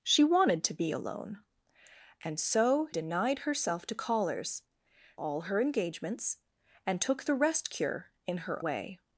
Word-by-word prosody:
She 300 - +8
wanted 340 - +5
to - - +3
be 160 0 -1
alone, 205 +6 -6 0.8
and 160 -1 -4
so 255 - +4
denied 180 - 0
herself 280 - -1
to 225 - -4
callers, 220 -5 -1 0.5
all 150 +1 -3
her 195 +5 -1
engagements, 230 - -1 0.5
and 185 -1 -1
took 265 0 +1
the 295 - +2
rest 300 +4 +2
cure - - -3
in 180 -1 -3
her 165 - -5
way. 165 +3 -4
215 Hz, 145 wpm, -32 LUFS, 170-280 Hz, 0.8 s, She